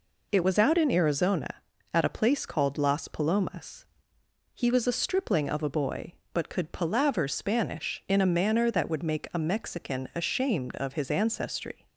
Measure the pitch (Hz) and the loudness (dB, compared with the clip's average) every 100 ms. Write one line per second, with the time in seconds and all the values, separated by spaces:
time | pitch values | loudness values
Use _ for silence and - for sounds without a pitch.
0 | _ _ _ 196 180 190 233 330 311 185 | _ _ _ 2 2 4 4 4 4 4
1 | 156 147 185 185 - - _ _ _ 175 | 4 2 2 2 -2 -10 _ _ _ 0
2 | 156 - 220 285 - - 139 143 143 147 | 0 2 0 0 -2 0 0 2 0 0
3 | - - 151 202 185 - - - _ _ | -4 -2 2 2 0 -6 -14 -18 _ _
4 | _ _ _ _ _ - 240 247 240 240 | _ _ _ _ _ -2 2 2 0 -2
5 | - 381 - 180 143 151 151 151 139 - | 0 -2 2 0 2 -2 -2 0 -2 -4
6 | - _ _ - - - 160 - 165 220 | -10 _ _ -4 -2 -4 -4 -4 -2 2
7 | 294 214 139 - - 233 170 160 - - | 0 0 -4 -4 -2 0 0 -4 -8 -10
8 | - 196 185 170 202 220 233 190 143 156 | 0 2 4 2 2 2 2 0 0 -2
9 | 160 156 - 165 156 214 - - - 131 | 0 -2 -4 -2 0 -2 -4 -10 -6 -6
10 | 131 170 - - 269 175 127 - 135 147 | -4 -6 -4 -2 0 0 -2 -4 -4 -2
11 | 139 151 220 - 117 - - - _ | -2 0 0 -2 -6 -6 -10 -14 _